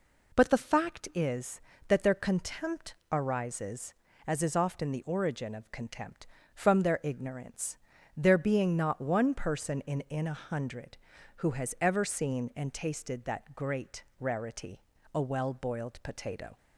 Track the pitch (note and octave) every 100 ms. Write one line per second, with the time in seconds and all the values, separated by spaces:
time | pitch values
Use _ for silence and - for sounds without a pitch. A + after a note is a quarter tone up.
0 | _ _ _ - B3+ C4 - D4+ E4+ -
1 | - F3+ D3 B2 - - - - - G3
2 | G3+ G3 - F#3 - - D#4+ E4 - -
3 | _ D#3 C3+ B2+ A#2+ - G2+ A#2+ - _
4 | _ _ - D#3 E3 E3+ F3+ - D3 C3
5 | D3+ F#3 F#3 A#2+ A2 G#2+ - - A#2 -
6 | A2 - - - _ - G#3 G3 F3 E3
7 | D3+ C3 C3 B2+ B2 - - - _ -
8 | - - E3+ F#3 G#3 G#3 F#3 E3 D#3 -
9 | C3+ F#3 C4 C4+ F3 D3 - C#3 - C#3
10 | - D#3 D#3+ D3 - D3+ C3+ B2 - -
11 | - - - - E3+ C3 B2 - F3+ G3
12 | G3+ - C#3+ B2+ A#2+ - C#3 - D#3+ D3
13 | - B2+ A#2 A2 - C#3 C#3 C3+ - -
14 | - _ C3 A2+ A#2 - F2+ F#2+ _ _
15 | - D#3 C3 C3+ C3 B2+ B2+ A#2 A#2 -
16 | - - - - G#2+ G#2 _